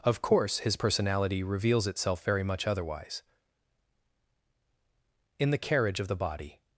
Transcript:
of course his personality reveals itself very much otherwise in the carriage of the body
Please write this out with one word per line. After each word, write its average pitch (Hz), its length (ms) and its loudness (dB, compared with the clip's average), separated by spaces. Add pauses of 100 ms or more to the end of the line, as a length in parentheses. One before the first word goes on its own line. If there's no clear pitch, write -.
of 120 180 2
course 147 380 2
his - 180 -2
personality 98 680 0
reveals 101 420 2
itself 95 380 -2
very 98 200 2
much 95 220 -2
otherwise 85 560 -4 (2250)
in 143 120 2
the 143 80 2
carriage 110 420 0
of 98 80 -4
the 98 100 -4
body 78 440 -6 (160)